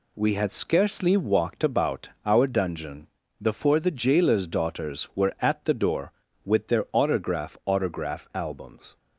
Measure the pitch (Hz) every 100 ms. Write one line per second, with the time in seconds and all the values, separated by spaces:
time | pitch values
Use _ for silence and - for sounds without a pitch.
0 | _ - 107 101 104 - - 165 208 -
1 | 180 196 123 95 85 - 151 113 78 67
2 | - _ 107 110 135 117 92 80 78 71
3 | 78 _ _ _ 110 - 143 151 170 143
4 | 123 156 165 107 87 92 82 - 78 71
5 | - - 95 - 127 151 - 127 98 76
6 | 69 _ _ _ - 107 - 113 - 117
7 | 147 120 92 82 76 - - 98 92 82
8 | 73 78 - 92 82 71 65 - - _
9 | _